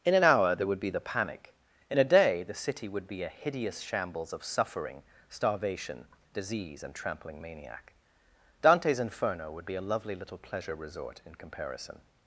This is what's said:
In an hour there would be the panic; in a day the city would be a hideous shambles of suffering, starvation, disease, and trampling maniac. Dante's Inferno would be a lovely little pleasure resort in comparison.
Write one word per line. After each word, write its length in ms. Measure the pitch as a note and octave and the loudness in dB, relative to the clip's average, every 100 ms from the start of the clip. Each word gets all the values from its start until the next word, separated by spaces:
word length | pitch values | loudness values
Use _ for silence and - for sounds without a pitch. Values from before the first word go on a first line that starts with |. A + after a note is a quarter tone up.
In 100 | F3 | 6
an 80 | F#3+ | 8
hour 320 | E3+ C3 F#2 | 8 8 6
there 100 | F2+ | 4
would 140 | G3 G2 | 2 0
be 100 | G2+ | -2
the 100 | F2 | -4
panic; 540 | - B2 F#2+ - - _ _ _ _ | -2 -2 -2 -6 -18 _ _ _ _
in 80 | C#3 | 2
a 40 | |
day 380 | C3 F3+ D#3+ F2 | 6 6 6 2
the 120 | F2+ | -6
city 320 | G2+ - C3 G#2 | -6 -6 -6 -6
would 200 | G2+ F#2 | -6 -6
be 140 | F#2+ | -8
a 80 | E2+ | -8
hideous 520 | - D3 C3+ A#2 - | -6 -6 -4 -6 -6
shambles 520 | - G#2 F2+ E2 E2 | -6 -4 -4 -6 -8
of 100 | E2 | -8
suffering, 600 | - - A2+ F#2 C#2+ C2+ _ - _ | -4 -2 0 -2 -8 -10 _ -20 _
starvation, 760 | - A#2 G#2 G2+ F#2 - B1 - _ _ | -2 -2 0 -4 -4 -8 -10 -14 _ _
disease, 520 | G#2 F#2+ A2 E2+ C#2+ | -8 -4 -6 -6 -10
and 120 | C#2+ C#2+ | -12 -8
trampling 480 | F#2+ D#2 E2 D2+ | -6 -6 -10 -12
maniac. 520 | E2 D#2+ C2+ A1 - _ _ _ _ _ _ _ | -12 -12 -12 -14 -16 _ _ _ _ _ _ _
Dante's 380 | D3+ F3 E3+ B2+ | 6 8 4 2
Inferno 520 | A2+ - A#2 F2 D#2 | -2 -2 -2 -2 -6
would 140 | D#2+ E2 | -10 -6
be 100 | F#2 | -6
a 60 | |
lovely 320 | F#2+ A2 G#2+ | -2 -2 -2
little 240 | F#2+ F#2+ F#2 | -8 -8 -12
pleasure 380 | - F#2+ - D#2 | -8 -8 -6 -8
resort 460 | D#2 D2+ B1+ - - | -8 -8 -10 -12 -20
in 80 | |
comparison. 680 | D#2 E2 - C#2+ B1+ - - _ _ | -16 -14 -8 -8 -8 -12 -16 _ _